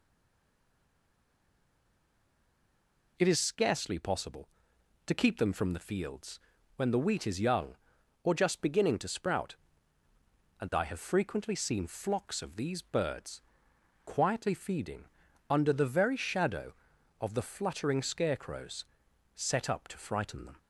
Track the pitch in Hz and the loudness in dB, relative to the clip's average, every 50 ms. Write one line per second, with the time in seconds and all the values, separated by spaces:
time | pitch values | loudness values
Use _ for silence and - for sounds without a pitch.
0 | _ _ _ _ _ _ _ _ _ _ _ _ _ _ _ _ _ _ _ _ | _ _ _ _ _ _ _ _ _ _ _ _ _ _ _ _ _ _ _ _
1 | _ _ _ _ _ _ _ _ _ _ _ _ _ _ _ _ _ _ _ _ | _ _ _ _ _ _ _ _ _ _ _ _ _ _ _ _ _ _ _ _
2 | _ _ _ _ _ _ _ _ _ _ _ _ _ _ _ _ _ _ _ _ | _ _ _ _ _ _ _ _ _ _ _ _ _ _ _ _ _ _ _ _
3 | _ _ _ _ 180 185 170 - - - - - 220 202 175 - - - 101 82 | _ _ _ _ 4 4 6 4 2 -2 0 0 2 2 2 0 -2 -4 -4 -4
4 | - 98 95 - - 80 76 71 71 _ _ _ _ _ _ _ _ _ _ _ | 0 0 -2 -2 -2 -8 -10 -12 -16 _ _ _ _ _ _ _ _ _ _ _
5 | _ - 170 - - 240 - - 117 104 92 - 104 92 87 87 - - 107 95 | _ -2 2 4 4 4 4 4 2 2 4 2 0 0 0 -2 -4 -4 -4 -4
6 | 85 71 69 - - - - - _ _ _ _ _ _ _ - 135 123 117 123 | -4 -4 -6 -10 -14 -16 -16 -16 _ _ _ _ _ _ _ 0 2 4 4 4
7 | 143 208 220 175 - 110 90 87 104 117 127 101 73 65 64 _ _ _ _ _ | 4 2 0 2 0 -2 0 2 4 4 4 2 0 -4 -12 _ _ _ _ _
8 | _ _ _ _ _ 170 175 - 190 180 - _ - 156 143 208 202 170 117 90 | _ _ _ _ _ 2 4 4 2 2 2 _ -2 2 4 4 4 4 2 2
9 | - 92 - - - 180 165 95 62 - - _ _ _ _ _ _ _ _ _ | -2 -6 -8 -4 -2 -2 0 0 -2 -4 -12 _ _ _ _ _ _ _ _ _
10 | _ _ _ _ _ _ _ _ _ _ _ _ - 90 - 82 85 - 85 85 | _ _ _ _ _ _ _ _ _ _ _ _ -6 0 0 0 0 0 -4 -10
11 | - - - 190 202 - - 214 - - 196 - - - 131 101 87 82 - - | -4 2 2 2 2 2 -4 -4 -2 -2 -4 -4 -2 0 0 0 -2 -4 -8 -8
12 | - 196 202 196 _ - - - 80 73 80 101 127 170 185 170 - _ - 117 | -2 -2 -2 -2 _ -6 -8 -8 -8 -8 -8 -6 -6 -6 -6 -8 -8 _ 0 0
13 | 95 76 64 64 _ - - - _ _ _ _ _ _ _ _ _ _ _ _ | 2 0 -2 -6 _ -14 -16 -16 _ _ _ _ _ _ _ _ _ _ _ _
14 | _ - - - 151 185 226 220 - 208 180 - - - 190 156 104 - 69 - | _ -6 2 2 2 2 2 0 -2 -2 -2 -2 -2 -4 -4 -2 -4 -6 -10 -14
15 | - - _ _ _ _ _ _ _ _ 143 147 147 147 139 135 147 127 123 170 | -16 -20 _ _ _ _ _ _ _ _ 2 4 6 4 4 4 2 2 4 4
16 | 196 247 269 247 - - - 190 175 139 92 71 64 65 - _ _ _ _ _ | 4 4 2 -2 -4 -2 0 0 0 0 0 -4 -8 -10 -16 _ _ _ _ _
17 | _ _ _ _ 113 101 110 120 104 - - - 101 95 - - - 147 135 135 | _ _ _ _ -6 -2 -2 -2 -4 -4 -6 -4 -4 -4 -2 0 0 0 0 2
18 | 127 - - - 170 160 135 - - - - 65 - - - - - _ _ _ | 0 -2 -2 0 0 0 0 -2 -4 -10 -10 -10 -10 -10 -12 -12 -14 _ _ _
19 | _ _ _ _ _ _ _ - - - - 127 - - - - _ - - - | _ _ _ _ _ _ _ -6 -2 0 0 0 0 0 -4 -4 _ -16 -16 -16
20 | - - 110 104 104 - - 82 - 80 78 - _ | -6 -2 0 0 0 -2 -8 -12 -12 -14 -16 -18 _